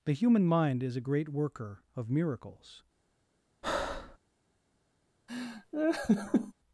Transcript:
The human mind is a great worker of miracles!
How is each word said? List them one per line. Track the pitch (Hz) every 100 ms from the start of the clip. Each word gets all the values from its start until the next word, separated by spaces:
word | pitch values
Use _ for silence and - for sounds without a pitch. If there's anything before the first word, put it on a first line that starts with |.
The | -
human | 143 240 226 175
mind | 165 156 127
is | 127
a | 127 123
great | 143 156
worker | 143 147 - 107 101 _
of | - 113
miracles! | 143 170 117 101 92 - - _ _ _ _ _ _ _ _ - - - - - - _ _ _ _ _ _ _ _ _ _ - 247 240 226 - 302 311 320 - 208 - - - - _